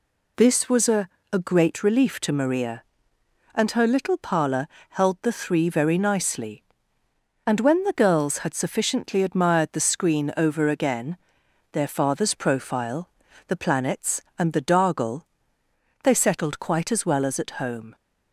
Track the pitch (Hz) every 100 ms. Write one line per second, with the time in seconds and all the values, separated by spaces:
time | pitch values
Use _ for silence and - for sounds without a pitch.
0 | _ _ _ - 240 - - 247 220 220
1 | 190 _ _ 196 - 180 165 - 208 226
2 | 269 - - 147 131 127 120 117 _ _
3 | _ _ _ _ _ - 220 233 233 262
4 | - 359 - 175 143 131 147 - _ -
5 | 190 180 240 - - 170 170 - 151 175
6 | 208 196 - - 110 104 _ _ _ _
7 | _ _ _ _ - 214 254 339 392 -
8 | 208 160 143 - 160 - 175 - - 254
9 | - 196 190 185 175 165 156 151 - -
10 | 175 151 147 - 160 151 151 147 147 120
11 | 127 180 _ _ _ _ _ 160 143 -
12 | 143 139 208 - 156 135 - 131 117 135
13 | 175 _ _ - _ 180 - 135 131 -
14 | - - _ - 170 156 135 175 190 160
15 | 117 131 _ _ _ _ _ _ _ _
16 | 269 240 214 170 156 - - 165 165 226
17 | - 139 135 131 - - 127 117 110 -
18 | _ _ _